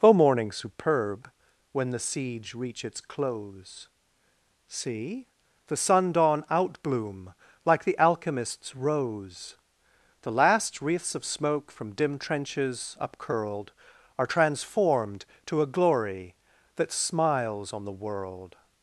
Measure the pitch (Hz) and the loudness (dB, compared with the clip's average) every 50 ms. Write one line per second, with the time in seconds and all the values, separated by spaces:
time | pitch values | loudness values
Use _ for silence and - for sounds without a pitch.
0 | - 220 220 180 156 139 131 120 110 104 - - - 107 _ - - 160 156 131 | 10 10 10 10 8 6 6 4 0 -2 -6 -10 -12 -12 _ -4 0 0 2 2
1 | 107 101 101 107 - - _ _ _ _ _ _ _ _ - 139 131 127 123 113 | 0 -2 -4 -8 -12 -20 _ _ _ _ _ _ _ _ -4 -2 -2 -2 -4 -4
2 | - - - 147 135 127 120 113 107 - - 117 127 123 113 - - 113 - - | -6 -6 -6 -6 -6 -6 -8 -8 -10 -12 -8 -8 -8 -8 -8 -8 -10 -10 -10 -12
3 | _ - - - 143 131 120 107 104 101 98 95 95 - - - - _ _ _ | _ -12 -6 -4 -2 -2 -2 -6 -8 -12 -14 -18 -20 -20 -20 -20 -20 _ _ _
4 | _ _ _ _ _ _ _ _ _ _ _ _ _ _ - - - 139 117 107 | _ _ _ _ _ _ _ _ _ _ _ _ _ _ -12 -8 -6 -6 -6 -6
5 | 113 156 220 262 247 _ _ _ _ _ _ _ _ - 156 143 - - 190 185 | -6 -8 -8 -10 -12 _ _ _ _ _ _ _ _ -6 -4 -2 4 4 6 6
6 | 185 180 165 170 160 156 151 147 151 - 160 170 190 175 - - - 151 131 120 | 4 4 4 4 4 4 4 0 -2 0 0 0 0 0 -4 -6 -4 -2 -2 -2
7 | 110 104 98 95 92 92 - _ - - _ _ _ 165 165 151 - 196 175 - | -2 -6 -10 -12 -16 -16 -18 _ -20 -20 _ _ _ 4 4 4 4 -2 4 4
8 | 160 165 170 - - 170 143 127 117 - - _ - - - 131 131 147 151 147 | 4 4 4 2 -2 -4 -4 -2 -4 -6 -8 _ -14 -18 -12 -4 -2 0 0 0
9 | 135 120 107 104 98 95 90 - - - - _ _ _ _ _ _ _ _ _ | -2 -2 -4 -8 -10 -12 -16 -16 -18 -18 -18 _ _ _ _ _ _ _ _ _
10 | _ _ _ _ - 120 110 123 143 175 208 220 - - - - 139 151 170 175 | _ _ _ _ -8 -2 4 6 6 6 6 4 0 -4 -8 -6 -2 -2 -2 -2
11 | - - - 160 - - - - 147 147 147 147 143 - - - 123 107 98 - | -4 -6 -6 -6 -6 -6 -6 -2 -2 -2 -2 -2 -4 -10 -14 -12 -12 -10 -2 -2
12 | 151 147 143 131 - - 160 143 143 - - 147 139 131 123 117 - - - - | 0 0 0 -6 -4 -4 -4 -4 -4 -6 -4 -4 -4 -4 -4 -8 -10 -12 -8 -8
13 | 143 - - _ - - 123 113 107 104 104 104 101 - _ _ - - - - | -8 -8 -8 _ -6 -4 -2 -2 -2 -4 -6 -8 -10 -12 _ _ -20 -20 -20 -20
14 | _ _ _ - 127 - - 170 160 151 147 120 - - - 220 202 170 143 123 | _ _ _ -4 -2 0 4 4 4 4 2 -4 -8 -4 0 2 2 4 4 2
15 | 110 101 101 92 - _ - _ _ - 170 156 151 139 127 180 180 175 151 123 | 0 -2 -8 -14 -16 _ -20 _ _ -4 -2 -2 -2 0 2 2 4 4 4 2
16 | 110 101 95 95 92 90 _ _ _ _ _ _ _ _ _ - 175 - - - | 0 -2 -6 -8 -12 -16 _ _ _ _ _ _ _ _ _ -2 -2 -2 -2 -6
17 | - - - 165 160 160 147 131 120 113 107 104 101 98 - 104 101 101 98 95 | -4 -2 0 2 2 4 4 2 0 -2 -4 -6 -8 -8 -8 -8 -8 -8 -8 -6
18 | 104 107 104 98 95 92 92 92 92 87 - _ _ _ _ _ | -6 -6 -4 -4 -6 -8 -10 -12 -14 -18 -20 _ _ _ _ _